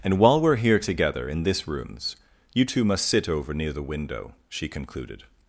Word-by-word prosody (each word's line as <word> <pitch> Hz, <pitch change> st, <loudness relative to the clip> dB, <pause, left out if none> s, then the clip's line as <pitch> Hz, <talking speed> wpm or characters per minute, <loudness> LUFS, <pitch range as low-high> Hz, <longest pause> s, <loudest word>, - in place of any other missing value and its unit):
"And 95 Hz, -1 st, +1 dB
while 120 Hz, +8 st, +8 dB
we're 160 Hz, -2 st, +5 dB
here 110 Hz, -3 st, +4 dB
together 60 Hz, -, -1 dB
in 80 Hz, +4 st, -4 dB
this 95 Hz, +2 st, -1 dB
rooms 75 Hz, -2 st, -6 dB, 0.4 s
you 130 Hz, +2 st, +4 dB
two 130 Hz, -1 st, 0 dB
must 100 Hz, -4 st, +2 dB
sit -, -, +2 dB
over 75 Hz, 0 st, -3 dB
near 75 Hz, 0 st, -4 dB
the 75 Hz, -, -7 dB
window," 75 Hz, 0 st, -8 dB, 0.2 s
she -, -, -5 dB
concluded. -, -, -11 dB
95 Hz, 195 wpm, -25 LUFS, 75-115 Hz, 0.4 s, while